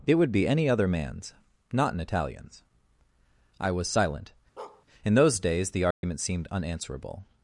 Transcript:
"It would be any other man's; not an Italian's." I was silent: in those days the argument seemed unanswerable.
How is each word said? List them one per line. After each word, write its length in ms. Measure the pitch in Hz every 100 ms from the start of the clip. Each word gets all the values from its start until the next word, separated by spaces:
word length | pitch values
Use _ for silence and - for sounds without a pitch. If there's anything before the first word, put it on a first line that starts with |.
| -
"It 80 |
would 160 | 165 160
be 160 | 98 85
any 200 | 147 151
other 200 | 117 95
man's; 480 | 87 69 87 - - _ _ _
not 220 | 120 143
an 60 | 87
Italian's." 640 | 82 92 73 - - - _ _ _ _ _ _ _ _ _ _
I 100 | 95
was 160 | 90 87
silent: 460 | 113 92 73 95 _ _ - - - _ _
in 100 | 107
those 240 | 113 156 110
days 320 | 90 85 92
the 140 | 95
argument 340 | 90 - 90 76
seemed 300 | - 90 80
unanswerable. 760 | 98 82 82 - 67 52 50 - _